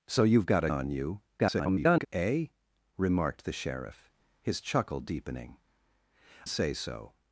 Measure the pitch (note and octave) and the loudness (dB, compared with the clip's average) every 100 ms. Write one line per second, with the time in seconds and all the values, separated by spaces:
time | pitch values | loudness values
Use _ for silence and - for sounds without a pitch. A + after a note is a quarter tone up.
0 | - - A2 A#2 F2+ F2+ D#2+ C#2+ C#2 C#2 | -2 4 6 6 6 2 2 0 -2 -2
1 | C#2+ G#2 _ - G2+ G2 E2+ F#2+ D#3+ F3 | -4 -6 _ 0 0 2 0 2 4 2
2 | - F2+ F#2 D3 D#3+ _ _ _ _ - | 0 -2 -2 -2 -4 _ _ _ _ -2
3 | F#2 F2+ D2+ - - - D#2+ C2 A#1 - | 0 2 0 -2 -8 -6 -6 -6 -10 -16
4 | _ _ _ _ - - - C#3 G#2+ C#2+ | _ _ _ _ -6 -6 -2 -2 -2 -6
5 | B1+ D#2 - B1+ A#1+ A#1+ _ _ _ _ | -6 -8 -6 -10 -12 -18 _ _ _ _
6 | _ _ _ - - - D#2+ B1+ - A1+ | _ _ _ -18 -10 -2 -2 -2 -8 -10
7 | A1 _ _ | -14 _ _